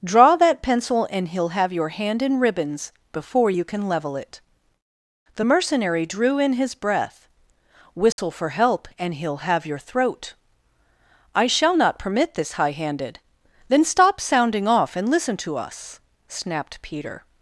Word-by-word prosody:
"Draw 240 - +8
that 335 -4 +4
pencil 240 -2 0
and 190 -2 -3
he'll 170 0 -3
have 185 +1 0
your 165 -3 -3
hand 215 +7 -3
in 270 -1 +1
ribbons 170 -12 -1 0.2
before 215 - +1
you 175 -2 -1
can 205 -1 -5
level 150 -4 -3
it." 135 - -11 1.0
The 215 - -2
mercenary 235 - +2
drew 235 +10 0
in 280 -2 +2
his 260 -1 -2
breath. 205 0 -3 0.7
"Whistle 200 -2 +1
for 160 -1 -6
help 235 +8 +1
and 175 -2 -4
he'll 150 +1 -7
have 165 -2 +1
your 145 -2 -7
throat." 250 - -3 1.0
"I 210 +5 +3
shall 315 +8 +4
not - - +3
permit 260 - -1
this 160 -4 -4
high 150 -2 -1
handed" 145 -4 -6 0.5
"Then 280 +4 +6
stop 370 +5 +4
sounding 230 -6 +2
off 230 -5 +3
and 195 +7 -2
listen 340 +3 +1
to - - -6
us!" - - -10 0.3
snapped - - -7
Peter. - - -11
210 Hz, 160 wpm, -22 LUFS, 170-255 Hz, 1.0 s, Draw